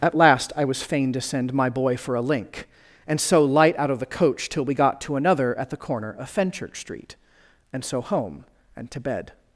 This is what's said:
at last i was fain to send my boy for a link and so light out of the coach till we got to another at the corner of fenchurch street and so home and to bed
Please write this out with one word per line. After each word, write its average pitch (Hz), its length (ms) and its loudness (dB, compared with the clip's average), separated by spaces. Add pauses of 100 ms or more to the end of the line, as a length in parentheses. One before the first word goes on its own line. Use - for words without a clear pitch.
at 160 140 0
last 156 420 6
i 147 80 2
was 131 160 -2
fain 135 320 0
to 127 80 -2
send 127 320 -4
my 131 160 2
boy 127 260 0
for 123 200 -4
a 120 60 0
link 123 460 -4 (400)
and 151 140 0
so 160 220 6
light 156 340 6
out 143 140 0
of 127 80 -2
the 127 60 -4
coach - 440 0
till 143 160 -4
we 143 80 -2
got 139 280 2
to 151 140 -6
another 139 440 0
at - 100 -6
the 151 80 -10
corner 107 400 -8
of 127 160 -12
fenchurch 185 440 -4
street - 380 -14 (560)
and 160 140 -8
so 127 160 -4
home 107 440 -4 (300)
and - 160 -14
to 147 80 -10
bed 120 340 -8 (220)